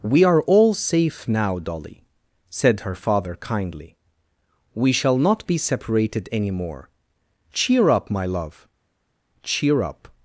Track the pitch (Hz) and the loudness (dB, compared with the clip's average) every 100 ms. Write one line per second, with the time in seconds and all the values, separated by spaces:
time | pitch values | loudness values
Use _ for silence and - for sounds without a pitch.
0 | 107 143 185 165 - 196 226 208 - 165 | 2 4 6 4 4 6 6 2 -2 0
1 | 165 - - 110 104 92 82 82 73 - | 0 -2 -2 0 0 -2 -6 -8 -10 -16
2 | _ _ _ _ _ - 131 107 101 90 | _ _ _ _ _ 2 2 2 -4 -4
3 | - 104 92 85 - 110 92 78 - _ | 0 0 -2 -12 -6 -4 -4 -8 -16 _
4 | _ _ _ _ _ _ _ 107 131 127 | _ _ _ _ _ _ _ -2 0 0
5 | 135 127 165 214 - 170 - 127 - 110 | 0 2 2 0 -2 -4 -2 -6 -2 0
6 | 110 113 90 110 101 92 87 69 - _ | 0 -4 -6 -4 -4 -4 -6 -10 -16 _
7 | _ _ _ _ _ - - 254 185 110 | _ _ _ _ _ -6 0 2 4 2
8 | - 101 92 92 80 - _ _ _ _ | 0 -4 -2 -4 -6 -12 _ _ _ _
9 | _ _ _ _ - - 147 143 87 - | _ _ _ _ -8 -2 0 0 -2 -8
10 | - _ | -20 _